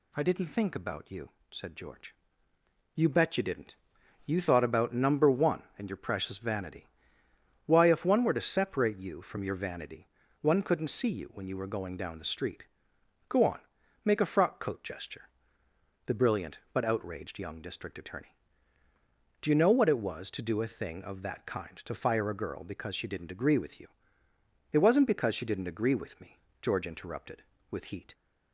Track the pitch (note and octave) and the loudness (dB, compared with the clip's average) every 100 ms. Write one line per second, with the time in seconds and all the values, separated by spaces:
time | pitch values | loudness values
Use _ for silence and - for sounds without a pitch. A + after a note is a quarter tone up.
0 | _ - D3 F#3 E3+ - G#3 - F2 D2+ | _ -2 0 0 -2 0 0 -2 -6 -8
1 | - F#2+ C#2 _ _ - F2+ D#2+ E2 - | -10 -10 -10 _ _ -12 -10 -10 -12 -14
2 | - _ _ _ _ _ _ _ _ - | -20 _ _ _ _ _ _ _ _ 0
3 | D#3+ D3+ E3 - F#2+ E2+ - _ _ _ | 2 4 2 0 -2 -6 -10 _ _ _
4 | _ _ - E3+ E3+ B2 A#2+ A#2 A#2+ A#2+ | _ _ -2 0 4 4 4 2 0 0
5 | C3+ D3 C#3+ B2+ D#3 - - - G2+ F#2+ | 0 4 4 6 2 0 -8 -12 -10 -8
6 | - G#2 - G#2+ A#2 G#2+ E2+ - _ _ | -4 -4 -4 -6 -4 -4 -6 -14 _ _
7 | _ _ _ _ _ _ - E3 E3+ D#3+ | _ _ _ _ _ _ 4 6 6 4
8 | F3+ G#3+ A#3+ B2+ - - - - A2+ G2+ | 4 4 4 0 0 0 -2 0 0 0
9 | F#2 D#2+ - G#2+ G2 F#2+ F#2+ F2 D#2 D#2+ | -10 -10 -10 -6 -4 -4 -4 -6 -10 -14
10 | _ _ _ _ D3 F#3 - E3 D#3 - | _ _ _ _ 2 2 2 0 0 0
11 | A#3+ A#2+ D2 - F#2+ F#2+ G2 G#2 F#2 F2+ | 0 -4 -8 -10 -8 -6 -6 -4 -4 -6
12 | F2+ E2 E2 - B2 - - _ _ _ | -6 -6 -6 -4 -4 -6 -20 _ _ _
13 | _ _ _ C4 F3+ - _ _ _ _ | _ _ _ 2 2 0 _ _ _ _
14 | G#3 G#3 G3 - F3+ - - F#2 - - | 0 2 2 4 2 0 -8 -8 -12 -12
15 | - - - _ _ _ _ _ _ _ | -12 -14 -18 _ _ _ _ _ _ _
16 | - G#2+ A#2+ G#2+ E2 - _ C3+ A2+ A2+ | -6 2 2 2 -2 -12 _ -2 0 -2
17 | E2+ D#2 D#2+ - F2 D#2+ E2 - E2 - | -4 -10 -12 -10 -10 -10 -12 -12 -12 -14
18 | - D2 - _ _ _ _ _ _ _ | -12 -14 -14 _ _ _ _ _ _ _
19 | _ _ _ _ D3+ D3+ E3+ B3 G3+ C3 | _ _ _ _ 2 6 6 6 6 4
20 | G2 D#2+ G2+ - A#2 G#2+ A2 - F#2+ E2 | 0 -6 -8 -6 -2 0 -2 -6 -8 -6
21 | F#2+ F#2+ F#2+ - - - G2 - - A#2 | -10 -8 -8 -8 -10 -10 -10 -16 -10 -2
22 | B2+ A2+ G#2 G#2 F#2+ - F2 G2+ G#2+ - | 2 2 0 -2 -6 -6 -10 -8 -8 -8
23 | F#2+ F#2 E2+ F#2 C#3 C#3+ D2+ - - _ | -6 -8 -8 0 2 2 0 -12 -20 _
24 | _ _ _ _ _ _ _ D3+ G3+ C4 | _ _ _ _ _ _ _ 4 6 6
25 | C4 G3+ A#2 - A2+ G2 F2+ E2 A#2+ B2 | 4 4 2 0 -2 -2 -4 0 2 2
26 | - - - _ _ _ - F#2+ E2+ D#2+ | -2 -14 -20 _ _ _ 0 0 0 -10
27 | E2+ D#2 - - _ _ _ F#2+ - F#2 | -8 -8 -10 -18 _ _ _ -8 -8 -12
28 | - - _ _ _ | -12 -20 _ _ _